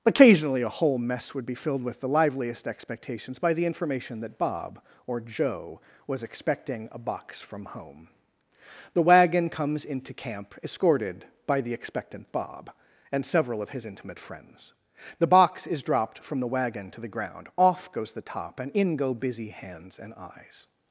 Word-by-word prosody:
Occasionally 185 - +9
a - - -1
whole 150 -6 +1
mess 125 +2 -4
would 135 -3 -5
be 125 - -5
filled 135 +1 -3
with 125 -1 -6
the 130 - -4
liveliest 135 -5 +1
expectations 120 +1 -8
by 170 +5 +2
the 170 +1 0
information 135 -8 -4
that 115 - -10
"Bob" - - -3 0.3
or 120 -1 -4
"Joe" 115 -1 -4 0.3
was 135 -4 -4
expecting 120 -1 -4
a - - -12
box 120 - -8
from - - -13
home. 75 +4 -15 0.9
The 170 - +5
wagon 180 0 +8
comes 150 -2 -3
into 135 -3 -7
camp 100 -5 -10
escorted - - +1 0.2
by 140 -1 +2
the 120 -2 -5
expectant 115 - -9
"Bob" - - -7 0.4
and 140 0 -1
several 130 -6 0
of 105 - -7
his 130 -5 -8
intimate 100 -3 -12
friends; - - -16 0.5
the 170 - +4
box 185 -1 +7
is 150 -6 -3
dropped 110 -1 0
from 145 - -4
the 125 -1 -3
wagon 120 -7 -2
to 115 - -16
the 115 - -8
ground; 110 -2 -8
off 185 0 +4
goes 110 - -6
the - - -9
top - - -9
and 130 +2 -6
in 195 -5 +2
go 135 -3 0
busy 115 -3 -5
hands 90 -3 -15
and - - -14
eyes. - - -17
130 Hz, 175 wpm, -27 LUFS, 115-155 Hz, 0.9 s, Occasionally